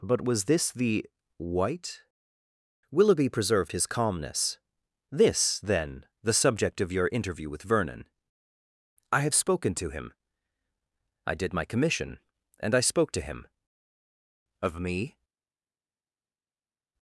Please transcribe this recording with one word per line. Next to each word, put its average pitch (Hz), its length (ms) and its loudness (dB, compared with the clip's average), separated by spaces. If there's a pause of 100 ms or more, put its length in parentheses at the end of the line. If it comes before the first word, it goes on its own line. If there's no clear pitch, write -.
"But 101 240 0
was 123 200 0
this 165 260 2
the..." 117 340 -2 (320)
white 90 640 -4 (880)
Willoughby 156 380 6
preserved 101 420 2
his 90 160 0
calmness, 90 720 -2 (500)
"this, - 520 2
then, 76 440 -2 (160)
the 110 120 0
subject 110 480 2
of 87 100 -2
your 90 220 2
interview 87 360 -4
with 73 140 -10
Vernon?" 90 460 0 (1000)
"I 131 100 2
have 180 140 0
spoken 180 420 0
to 82 140 -6
him. 69 240 -10 (1120)
I 80 100 -4
did 85 180 -4
my 82 120 -2
commission, 113 540 -4 (380)
and 107 160 -2
I 127 60 4
spoke 156 320 0
to - 80 -4
him." 65 260 -12 (1160)
"Of 85 180 -4
me?" 90 380 -4 (1900)